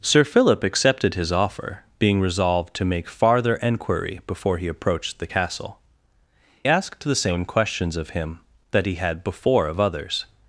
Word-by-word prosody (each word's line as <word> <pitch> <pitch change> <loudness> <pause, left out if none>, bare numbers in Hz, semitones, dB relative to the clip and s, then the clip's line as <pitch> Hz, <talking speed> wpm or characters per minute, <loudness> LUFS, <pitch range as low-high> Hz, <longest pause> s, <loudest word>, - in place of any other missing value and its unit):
Sir 150 0 +7
Philip 240 - +4
accepted 130 +7 +3
his 90 -3 -3
offer, 100 +2 -2 0.2
being 100 -2 +4
resolved 90 -2 0
to 95 - -2
make 90 -2 -2
farther 115 +1 +3
enquiry 120 -2 -2
before 95 -3 -2
he 90 0 -6
approached 80 - -3
the - - -7
castle. - - -4 0.9
Asked 170 +3 +1
the 140 -2 +1
same 90 -8 0
questions 90 -6 -1
of 80 -2 -6
him, 80 0 -7 0.3
that - - +2
he 95 -2 -2
had 85 -1 -4
before - - +1
of 80 +6 -6
others. 100 -1 -1
95 Hz, 160 wpm, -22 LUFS, 85-115 Hz, 0.9 s, Sir